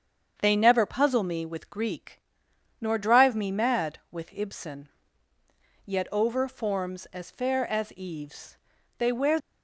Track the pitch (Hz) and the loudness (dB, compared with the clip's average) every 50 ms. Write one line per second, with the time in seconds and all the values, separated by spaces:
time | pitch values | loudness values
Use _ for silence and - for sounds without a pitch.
0 | _ _ _ _ _ _ _ - - 208 208 208 214 233 240 240 214 - - 233 | _ _ _ _ _ _ _ -2 0 2 2 6 6 6 6 6 2 0 2 2
1 | 277 285 247 233 190 180 170 165 165 160 165 160 - _ - 196 226 226 170 - | 2 2 4 0 0 0 -2 -4 -4 -4 -6 -8 -10 _ -6 -4 -4 -4 -4 -6
2 | _ - - _ _ _ _ _ _ _ _ _ _ _ _ _ 226 220 226 214 | _ -20 -20 _ _ _ _ _ _ _ _ _ _ _ _ _ -4 -2 -2 -2
3 | 196 214 233 247 269 262 208 220 208 196 196 202 220 262 254 208 165 151 - - | 2 6 8 8 8 6 4 0 -4 -2 -2 0 0 0 0 0 -2 -4 -6 -10
4 | _ _ - 170 165 - - - 208 196 - - - 165 143 143 143 _ _ _ | _ _ -10 -10 -10 -8 -6 -6 -6 -6 -8 -12 -10 -10 -10 -12 -14 _ _ _
5 | _ _ _ _ _ _ _ _ _ _ _ _ _ _ _ _ _ - 190 185 | _ _ _ _ _ _ _ _ _ _ _ _ _ _ _ _ _ -4 -2 -2
6 | 185 - - 208 220 240 226 254 262 262 - - 233 208 196 190 185 180 185 180 | -2 0 0 0 0 2 2 -2 -4 -4 -4 -4 -4 -2 -2 -2 -2 -4 -8 -10
7 | - - - 185 175 - _ - 254 254 262 262 254 - 214 214 214 - - - | -12 -12 -12 -12 -12 -12 _ -4 -2 -2 0 0 -2 -2 -2 -4 -4 -6 -10 -10
8 | 185 185 165 151 147 147 - - - - - _ _ _ _ _ _ _ _ _ | -8 -8 -6 -8 -8 -10 -14 -18 -20 -20 -20 _ _ _ _ _ _ _ _ _
9 | 240 240 247 233 269 294 311 320 - _ _ _ | -2 0 0 2 2 2 2 0 -2 _ _ _